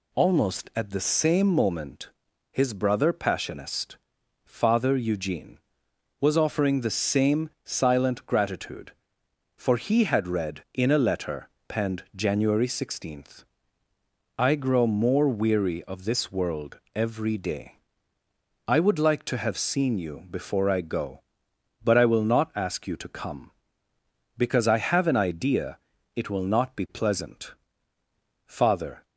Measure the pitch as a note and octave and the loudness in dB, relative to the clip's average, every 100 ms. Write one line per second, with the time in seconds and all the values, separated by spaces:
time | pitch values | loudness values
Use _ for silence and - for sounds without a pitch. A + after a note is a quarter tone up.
0 | _ - F3 E3+ G2+ - - - G#2 G2 | _ 0 4 4 2 -2 -8 -8 -4 -4
1 | - - D#3+ F3+ G3 D#3+ G#2 E2+ C#2+ C2+ | -2 0 2 2 2 2 2 0 -8 -12
2 | - _ _ _ _ - C3+ G2+ G2+ G#2 | -20 _ _ _ _ -2 -2 0 0 2
3 | D3+ E3+ A#2 F2+ - D2+ C#2 - - - | 0 0 -2 -2 -4 -8 -10 -10 -10 -16
4 | _ _ _ _ _ - A#2 A#2 B2+ C3+ | _ _ _ _ _ 0 2 4 2 0
5 | A2+ G#2 F#2+ E2 - D2 _ _ _ _ | 0 -2 -2 -6 -8 -20 _ _ _ _
6 | _ _ C#3+ D#3 D#3 - C#3+ C#3 A#2 - | _ _ 2 2 0 2 2 2 -2 -2
7 | - C#3 C3+ D3 D#3+ _ - - B2+ B2+ | 0 2 2 2 -2 _ -10 0 2 4
8 | C3 B2+ - A2+ G2+ F#2 - - - _ | 2 -2 0 0 0 -4 -10 -14 -14 _
9 | _ _ _ _ _ _ - A#2+ - A3+ | _ _ _ _ _ _ 0 0 2 2
10 | F3+ C3 F2+ F2+ D#2 D2 _ - B2+ D3 | 4 2 0 -4 -4 -8 _ -2 2 4
11 | A2+ F2+ - D2 - _ _ A2 G2 F#2 | 2 0 -6 -8 -10 _ _ -4 -2 -4
12 | - F#2+ G#2 G#2 G#2+ G#2+ B2+ - C3 - | -10 -4 0 2 2 2 0 -4 -8 -8
13 | E2 D2 - - _ _ _ _ _ _ | -10 -12 -16 -20 _ _ _ _ _ _
14 | _ _ _ - B2+ D3 C3 B2+ A#2 G#2 | _ _ _ -2 0 0 2 2 2 2
15 | A#2 C#3 D3 G#2+ A2 G#2+ F#2+ E2+ - F#2 | 2 2 2 2 2 2 0 -2 -8 -6
16 | F#2+ A#2+ - F#2 F2+ D#2 C#2+ - _ - | -4 -4 -4 -4 -2 -4 -8 -16 _ -4
17 | A2+ A2 A2 G#2+ F2 D2 - _ _ _ | -4 -2 -4 -2 -4 -6 -10 _ _ _
18 | _ _ _ _ _ _ - C3 F#3 D#3+ | _ _ _ _ _ _ 0 2 4 2
19 | D#3 D3+ - B2 A#2 G2 - C#3 C3+ G#2+ | 2 2 -4 -4 -4 -4 -4 0 0 0
20 | D#2+ D2 F2+ F2 - G2 G2 F#2+ D#2+ F2 | -4 -8 -8 -10 -4 0 2 0 -2 -4
21 | C#2 C2 _ _ _ _ _ _ A#2 A#2 | -4 -10 _ _ _ _ _ _ 4 6
22 | A#2+ A2+ A2 B2 D#3 - F#2 - - E2 | 6 4 4 2 2 -4 -6 -6 -8 -8
23 | - - F2 C#2+ A#1+ _ _ _ _ _ | -8 -10 -8 -10 -14 _ _ _ _ _
24 | _ _ _ - A#2+ B2+ A2 A2+ - F3+ | _ _ _ -2 2 2 4 2 2 0
25 | E3+ B2 F#2+ E2+ C3 A2 C#2 D2 _ _ | 2 2 0 -2 0 0 -2 -10 _ _
26 | _ - A2 G2 F#2 A2 C3 - F#2 - | _ -8 -4 -4 0 0 0 -6 -8 -2
27 | G#2+ G2+ D2 - - - _ _ _ _ | 0 0 -6 -14 -20 -20 _ _ _ _
28 | _ _ _ _ _ - A#2 F#2+ D#2 - | _ _ _ _ _ 0 2 2 -4 -12
29 | _ | _